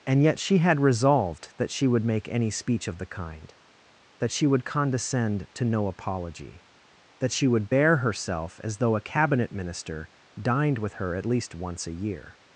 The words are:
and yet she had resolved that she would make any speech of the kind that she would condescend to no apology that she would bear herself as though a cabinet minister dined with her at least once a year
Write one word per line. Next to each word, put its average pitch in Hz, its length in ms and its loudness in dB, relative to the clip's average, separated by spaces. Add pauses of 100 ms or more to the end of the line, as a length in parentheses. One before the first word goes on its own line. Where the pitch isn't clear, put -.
and 135 180 4
yet 156 160 4
she - 180 2
had 165 220 4
resolved 127 760 2
that 120 120 -2
she - 180 0
would 120 160 4
make 110 240 0
any 113 220 0
speech - 380 -2
of 90 100 -6
the 92 80 -8
kind 80 480 -12 (680)
that 120 120 -2
she - 160 0
would 135 180 2
condescend 123 880 -2
to - 120 -2
no 110 220 2
apology 87 760 -8 (560)
that 127 120 0
she - 160 0
would 113 240 2
bear 151 280 4
herself 95 680 -4
as 107 140 -6
though 113 200 2
a 104 40 0
cabinet 143 500 0
minister 85 580 -8 (320)
dined 127 380 0
with 104 160 -6
her 90 200 -4
at 95 120 -4
least 117 300 -2
once 87 320 -8
a 82 60 -8
year 90 460 -8 (160)